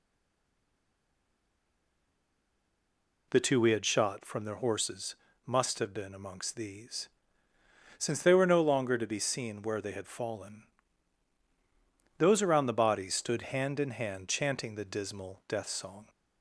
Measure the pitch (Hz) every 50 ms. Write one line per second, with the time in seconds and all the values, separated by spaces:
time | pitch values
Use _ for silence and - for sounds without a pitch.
0 | _ _ _ _ _ _ _ _ _ _ _ _ _ _ _ _ _ _ _ _
1 | _ _ _ _ _ _ _ _ _ _ _ _ _ _ _ _ _ _ _ _
2 | _ _ _ _ _ _ _ _ _ _ _ _ _ _ _ _ _ _ _ _
3 | _ _ _ _ _ _ - 127 127 - 139 123 113 117 110 101 98 - - 131
4 | 110 101 98 - - - - 120 104 107 104 101 127 120 107 101 - - - 95
5 | - - - _ _ _ _ _ _ - 120 131 123 - - - 123 104 95 110
6 | 98 95 98 98 98 98 95 95 - - - 120 113 101 98 104 113 127 - -
7 | - - _ _ _ _ _ _ _ _ _ _ _ _ _ _ _ - - _
8 | - - 151 - - 175 180 185 185 180 175 170 160 151 139 135 131 123 127 113
9 | 113 104 113 101 - - - 143 123 113 104 104 101 110 107 104 98 101 92 101
10 | 95 - - - 123 113 113 101 95 101 107 107 - _ _ _ _ _ _ _
11 | _ _ _ _ _ _ _ _ _ _ _ _ _ _ _ _ _ _ _ _
12 | _ _ _ _ 156 185 220 202 208 180 160 151 139 123 110 113 113 110 107 101
13 | 95 92 - - - - 117 110 101 - - 131 135 139 143 143 143 135 113 107
14 | 120 104 95 95 95 - - - 147 143 135 - - 117 107 104 104 95 98 107
15 | 101 95 104 98 95 92 95 _ _ - 110 101 92 - - - - 92 95 101
16 | 110 _ _ _ _ _ _ _